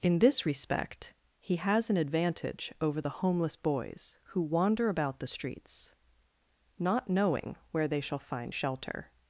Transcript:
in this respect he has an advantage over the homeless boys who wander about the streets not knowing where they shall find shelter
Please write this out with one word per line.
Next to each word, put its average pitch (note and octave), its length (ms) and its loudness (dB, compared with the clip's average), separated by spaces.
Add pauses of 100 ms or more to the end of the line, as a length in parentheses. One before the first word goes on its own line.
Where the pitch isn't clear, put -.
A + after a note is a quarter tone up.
in F3 180 4
this B3 280 6
respect - 680 -4 (260)
he - 180 -2
has G3+ 320 2
an G3+ 80 4
advantage E3 800 0
over D3+ 220 0
the C#3+ 80 -2 (120)
homeless F3 340 2
boys - 640 -2 (100)
who - 140 -2
wander F#3+ 460 2
about D#3 320 -2
the E3+ 80 -4
streets - 720 -10 (840)
not F#3 300 0
knowing F#3 480 0 (140)
where D#3 160 0
they D3 140 0
shall C#3 180 -4
find A#2+ 360 -6
shelter - 580 -4 (180)